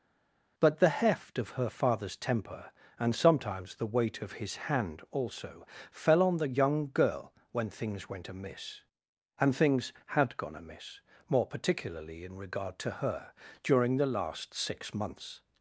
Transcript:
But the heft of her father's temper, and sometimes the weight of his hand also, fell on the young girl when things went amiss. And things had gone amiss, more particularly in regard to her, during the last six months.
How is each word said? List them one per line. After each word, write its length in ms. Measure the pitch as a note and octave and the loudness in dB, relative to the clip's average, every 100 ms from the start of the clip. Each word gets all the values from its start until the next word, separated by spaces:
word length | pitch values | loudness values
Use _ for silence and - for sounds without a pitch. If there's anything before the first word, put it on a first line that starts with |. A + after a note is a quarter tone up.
| _ _ _ _ _ _ | _ _ _ _ _ _
But 200 | D#3 D3+ | 2 6
the 100 | E3+ | 4
heft 480 | - A3+ F3 - - | 6 2 2 -4 -6
of 140 | A2+ | -6
her 180 | - A#2+ | -2 -4
father's 480 | - C3 A2 G2 - | 0 0 2 -4 -6
temper, 540 | - A#2 - D#2 - _ - _ | -2 -2 -2 -14 -14 _ -20 _
and 160 | A#2+ | -2
sometimes 600 | A#2 E3 D3+ A2 F#2+ F#2+ | 6 6 6 -2 -6 -10
the 120 | - A2 | -6 -2
weight 360 | A#2 A#2 - | 0 0 -4
of 100 | G2 | -10
his 240 | - G2+ - | -8 -8 -8
hand 460 | - C#3 F#2+ D2+ - | -2 0 0 -6 -8
also, 560 | C#3+ A#2+ - F2 C#2 - - - | -4 -4 -8 -14 -14 -20 -20 -20
fell 320 | - - D#3+ | -2 4 6
on 140 | F#3 E3+ | 6 2
the 120 | D3 | 0
young 400 | B2+ C#3 D3+ C#3+ | 4 4 2 0
girl 420 | C3 C3 D2 - _ _ | 2 2 2 -10 _ _
when 180 | B2 G#2+ | -4 -4
things 400 | - A2 G2+ - | -4 -6 -6 -8
went 200 | F#2+ F#2 | -10 -10
amiss. 520 | F#2+ G2 - - - _ _ _ _ _ - | -10 -10 -12 -14 -16 _ _ _ _ _ 2
And 160 | C#3 | 2
things 380 | C3 D3+ C3+ - - - | 4 4 4 0 -14 -2
had 280 | D3+ C3 - | 2 2 0
gone 160 | D#2 | -8
amiss, 460 | D#2 E2 - - - _ - _ | -10 -14 -16 -16 -18 _ -20 _
more 160 | C3 | 2
particularly 800 | G#2+ - - F3 G#2 E2 D#2 E2 | 2 -2 -2 -2 -4 -8 -10 -10
in 120 | F2+ F#2+ | -12 -10
regard 420 | G2 G2 F#2+ - | -8 -6 -6 -6
to 120 | A#2+ | -8
her, 420 | F#2+ C3 D2+ - _ - - | -2 -4 -4 -10 _ -20 -12
during 340 | - C3 B2 C3 | 2 4 4 2
the 100 | C#3 | 0
last 480 | A2 E2 - - | 0 -4 -6 -12
six 400 | - - - - | -8 -6 -6 -8
months. 460 | G#2+ G#2 - - - _ _ | -6 -6 -8 -16 -18 _ _